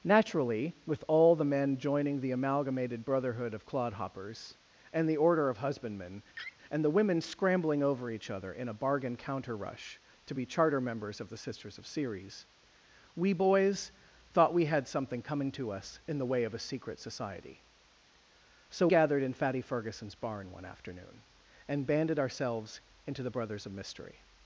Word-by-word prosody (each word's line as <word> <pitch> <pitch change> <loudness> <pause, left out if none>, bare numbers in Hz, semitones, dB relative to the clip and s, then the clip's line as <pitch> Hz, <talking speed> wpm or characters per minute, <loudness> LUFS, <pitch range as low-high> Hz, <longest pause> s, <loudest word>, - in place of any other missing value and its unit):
Naturally, 160 - +4
with 150 -2 -3
all 165 +2 +9
the 160 -2 +1
men 140 -1 +2
joining 145 0 0
the 130 -1 -1
Amalgamated 130 -3 -1
Brotherhood 125 -3 -1
of 110 -4 -11
Clodhoppers, 115 -5 -6 0.3
and 160 0 +2
the 160 -1 +2
order 155 -1 +5
of 130 - -1
Husbandmen, 105 -9 -6 0.5
and 150 +1 0
the 150 - +5
women 190 -3 +4
scrambling 165 -5 +2
over 125 -4 0
each 110 -3 -8
other 95 -1 -7
in 125 -1 -7
a 110 - -7
bargain 135 +1 -1
counter 130 -2 -6
rush 100 -2 -10 0.3
to - - -7
be 130 -2 -3
charter 160 -2 +3
members 110 -4 -5
of - - -10
the - - -12
Sisters - - -11
of - - -16
Ceres, 100 -10 -6 0.7
we 190 +3 +3
boys 195 +1 +4 0.4
thought 165 -1 +6
we 170 -2 +5
had 150 -5 +1
something 125 -2 -4
coming 140 -2 -2
to 125 -6 -5
us 100 0 -9
in 155 -3 -3
the 130 - -2
way 125 -2 +1
of 110 - -5
a - - -5
secret - - -8
society, - - -10 1.0
so 180 - +3
gathered 155 -5 +6
in 130 -1 -2
Fatty 130 -1 0
Ferguson's 115 -5 -7
barn 105 -5 -8
one 90 +1 -16
afternoon, 90 -1 -15 0.4
and 140 -2 -2
banded 155 +1 +2
ourselves 120 -4 -3 0.3
into 140 -2 -6
the 125 - -4
Brothers 110 -5 -6
of 100 - -10
Mystery. 95 0 -12
135 Hz, 170 wpm, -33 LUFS, 115-150 Hz, 1.0 s, all